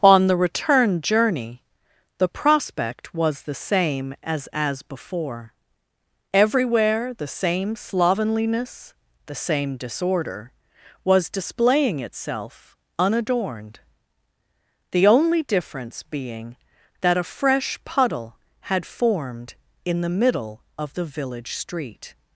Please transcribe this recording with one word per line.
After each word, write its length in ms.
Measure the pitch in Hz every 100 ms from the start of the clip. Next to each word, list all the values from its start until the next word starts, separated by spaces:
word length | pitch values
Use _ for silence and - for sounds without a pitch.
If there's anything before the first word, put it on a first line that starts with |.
On 220 | 196 190
the 120 | 190 180
return 600 | 175 - - 269 226 175
journey 600 | - 220 233 156 113 123 _ _ _ _ _ _
the 100 | 185
prospect 840 | - 294 302 - - 117 - -
was 300 | 165 160 139
the 100 | -
same 640 | 139 - 196 170 135 135 -
as 260 | - 160 -
as 300 | 151 147 139
before. 720 | - - - 180 151 117 113 _ _ _ _ _ _ _ _
Everywhere 800 | - 311 262 254 226 214 220 247
the 140 | 247 147
same 480 | - 175 180 196
slovenliness, 1200 | 220 - 185 175 196 214 220 226 226 247 - - _ _ _ -
the 80 |
same 420 | 143 - 147 143 131
disorder, 760 | 123 - 180 185 151 98 117 _ _ _ - _
was 260 | 185 190 175
displaying 720 | 196 - - 240 285 269 151
itself 800 | 113 - - 117 107 - _ _ _ -
unadorned: 840 | 185 226 226 247 185 110 107 - _ _ _ _ _ _ _ _ _ _ _
the 160 | 180
only 380 | 196 247 330 330
difference 580 | 302 190 - 135 120 -
being 560 | - 147 127 113 113 120 _ _ _ _
that 180 | 180 180
a 120 | 175
fresh 460 | - 269 269 - -
puddle 540 | - - 247 139 117 - _ _
had 260 | - 190 -
formed 680 | - 233 190 135 117 120 - _ _
in 160 | 175 170
the 80 | 170
middle 540 | 180 247 165 110 110 _ -
of 160 | 151
the 100 | -
village 480 | 165 151 131 120 117
street. 600 | - - 175 131 101 - _ _